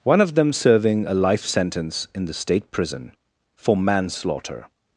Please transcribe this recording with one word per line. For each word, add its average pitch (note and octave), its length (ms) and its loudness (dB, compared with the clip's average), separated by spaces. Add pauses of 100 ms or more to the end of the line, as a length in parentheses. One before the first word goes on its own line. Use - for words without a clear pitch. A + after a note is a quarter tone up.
One D3+ 160 4
of F3+ 140 2
them D3+ 180 2
serving A2 580 2
a F#2+ 100 -2
life F#2+ 280 2
sentence F2 680 -4
in F#2+ 120 -6
the D#2+ 80 -8
State - 360 -2
prison C2+ 440 -6 (420)
for G#2+ 200 0
manslaughter. F#2 920 -4 (280)